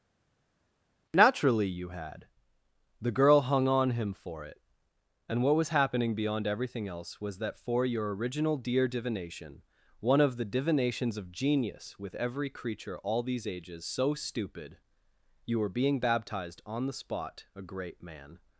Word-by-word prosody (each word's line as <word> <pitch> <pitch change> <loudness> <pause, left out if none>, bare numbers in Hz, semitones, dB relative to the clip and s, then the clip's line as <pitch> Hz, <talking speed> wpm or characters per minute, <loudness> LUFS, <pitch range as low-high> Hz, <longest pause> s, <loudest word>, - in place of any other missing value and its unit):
"Naturally 125 - +7
you 90 -1 -6
had!", 80 -3 -11 0.7
the 120 - 0
girl 140 +5 +8
hung 135 -1 +2
on 130 -1 +4
him 115 -4 -2
for 80 -5 -11
it; - - -15 0.7
"and 120 +2 -1
what 145 +4 +5
was 160 0 +1
happening 125 -6 +2
beyond 110 0 -2
everything 115 +1 -3
else 85 -3 -9
was 100 -2 -7
that 110 0 -4
for 125 +1 0
your 110 -4 -2
original 150 +8 -1
dear 130 +1 +2
divination, 115 -8 -6 0.4
one 135 +6 +5
of 140 -4 +4
the 120 - -3
divinations 125 -2 0
of 95 -4 -9
genius, 135 +2 -1
with 100 -2 -10
every 135 +4 -3
creature 115 -4 -7
all 110 +4 -1
these 125 -2 -4
ages 85 -2 -8
so 140 +3 0
stupid, 110 -9 -6 0.7
you 115 -1 0
were 105 -2 0
being 135 +6 +1
baptized 110 -7 -2
on 115 +5 -4
the 135 - -5
spot - - -7
a 100 - -12
great 95 -1 -9
man." 80 0 -15
120 Hz, 155 wpm, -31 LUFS, 100-130 Hz, 0.7 s, girl